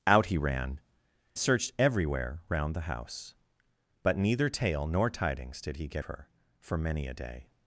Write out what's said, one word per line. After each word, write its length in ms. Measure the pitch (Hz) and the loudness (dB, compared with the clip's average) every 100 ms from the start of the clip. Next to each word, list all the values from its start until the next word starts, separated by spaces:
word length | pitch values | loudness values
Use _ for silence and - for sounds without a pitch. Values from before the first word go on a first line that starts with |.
| - | 8
Out 200 | 104 104 | 6 6
he 100 | 87 | 0
ran, 420 | 71 65 65 69 _ _ _ _ _ - | 2 0 -2 -6 _ _ _ _ _ -2
searched 360 | - 123 - - | 2 2 0 2
everywhere 640 | 139 113 76 67 62 78 - | 2 4 0 0 -4 -8 -4
round 260 | 82 76 | -2 0
the 60 | 82 | -2
house 540 | 80 58 - - - _ _ _ _ _ _ _ | -4 -6 -8 -14 -14 _ _ _ _ _ _ _
but, 140 | 95 92 | 0 2
neither 320 | 98 120 143 | 2 2 0
tale 360 | - 107 73 | 0 0 0
nor 240 | 76 87 120 | 0 2 0
tidings 520 | - 82 65 64 64 | 0 -4 -4 -8 -10
did 160 | - 73 | -8 -6
he 100 | 76 | -6
get 180 | 78 | -6
her 240 | - - - _ _ _ | -8 -12 -14 _ _ _
for 160 | - 85 | -6 -2
many 300 | 80 78 67 | 0 -2 -4
a 80 | |
day. 340 | 64 60 60 - _ | -8 -10 -12 -18 _